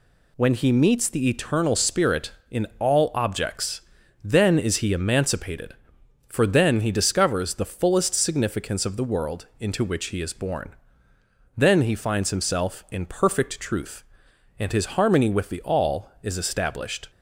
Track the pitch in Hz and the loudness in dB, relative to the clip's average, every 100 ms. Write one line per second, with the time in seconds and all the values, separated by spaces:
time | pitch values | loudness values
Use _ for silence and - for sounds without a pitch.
0 | _ _ _ - 123 120 135 123 165 240 | _ _ _ 0 2 4 4 6 4 4
1 | - 156 127 117 - 151 165 113 - - | 0 0 -2 -2 -2 0 0 0 0 2
2 | 151 78 - - _ 120 104 - 123 147 | 2 0 -4 -16 _ -6 -6 -4 2 2
3 | 156 - 117 92 85 - - - _ _ | 2 0 -4 -2 -6 -4 -8 -8 _ _
4 | _ _ 104 151 202 160 113 - 107 90 | _ _ 2 4 6 4 2 0 0 0
5 | 95 127 135 - - 82 - - _ _ | 2 2 2 -2 -6 -10 -12 -18 _ _
6 | _ _ _ - 110 123 180 113 110 104 | _ _ _ 0 2 4 4 2 0 0
7 | - - 190 98 90 - 170 - 180 185 | 0 2 2 0 -4 -4 -8 -2 2 2
8 | 180 - - 151 110 107 - 101 104 101 | 0 -2 -2 0 0 -2 -4 -4 -4 -4
9 | 127 92 76 85 - _ 107 98 104 85 | -2 -2 -2 -8 -14 _ -6 -4 -4 -4
10 | - 95 80 - 95 82 - - _ _ | -6 -6 -8 -8 -8 -8 -10 -18 _ _
11 | _ _ _ _ _ - 156 185 117 110 | _ _ _ _ _ 2 4 4 2 -2
12 | 110 104 98 95 - 90 92 - - 98 | -2 -2 0 -2 -2 -2 -2 -6 -10 -8
13 | 87 - 190 - - - - 92 69 - | -8 0 0 2 -4 -6 -4 -4 -6 -16
14 | _ - _ _ _ - 104 110 - - | _ -20 _ _ _ -8 -2 -2 -2 0
15 | 220 165 113 101 - 95 - 156 80 69 | 4 4 4 0 -2 -10 -2 0 0 -2
16 | - _ 107 90 87 - 82 69 58 - | -8 _ -8 -6 -4 -2 -4 -4 -10 -10
17 | - _ | -12 _